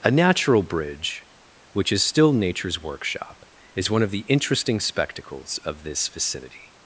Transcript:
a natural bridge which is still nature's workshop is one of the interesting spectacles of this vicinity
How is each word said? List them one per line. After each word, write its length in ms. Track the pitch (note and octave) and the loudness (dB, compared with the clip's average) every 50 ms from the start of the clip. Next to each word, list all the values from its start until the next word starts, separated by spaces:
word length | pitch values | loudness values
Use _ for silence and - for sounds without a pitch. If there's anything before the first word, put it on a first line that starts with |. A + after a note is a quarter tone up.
| - | 4
a 60 | A#2 | 4
natural 540 | B2+ D#3 F3 F#3 F3+ - - - B2 G#2+ F#2 | 4 6 4 4 4 2 4 4 4 4 4
bridge 640 | - - E2 D2+ D2 C#2+ D2 D2 - - - - - - - - - - - - - - | 2 -4 -4 -4 -4 -8 -8 -8 -8 -8 -10 -16 -20 -20 -20 -20 -20 -20 -20 -20 -6 -4
which 180 | G2+ F#2+ - | -2 0 0
is 120 | G#2 G2 - | 0 0 0
still 300 | - - D#3 D#3 D#3 C#3 | 2 4 6 6 6 6
nature's 480 | A#2 G2 F2+ F2 - - F#2 E2 E2+ | 4 2 0 -2 -2 -4 -4 -6 -6
workshop 640 | D#2+ D#2 C#2+ C#2 - - - - - - - - - - - - - - - | -8 -10 -10 -8 -6 -6 -6 -6 -8 -12 -14 -20 -20 -20 -20 -20 -20 -8 -4
is 160 | - F#2 - | -4 0 2
one 100 | G#2+ A2+ | 2 2
of 80 | A2+ G2 | 2 2
the 160 | G#2 G2+ - | 0 -6 0
interesting 540 | - C3+ C#3+ - - C#3 - - - A#2 G#2 | 2 2 2 2 0 -2 0 0 0 0 0
spectacles 800 | - - - - D#2 - - - - - C#2+ C2+ C#2+ - - - | -2 -2 -2 -2 -2 -2 -4 -14 -12 -12 -12 -12 -10 -10 -10 -6
of 240 | - E2 D2+ D2+ D2+ | -6 -8 -8 -6 -8
this 240 | D2+ D2 - - | -8 -4 -4 -4
vicinity 680 | - - E2 - - - C2 B1+ B1+ - - - - - - - | -6 -4 -4 -4 -4 -4 -8 -10 -14 -18 -20 -20 -20 -20 -20 -20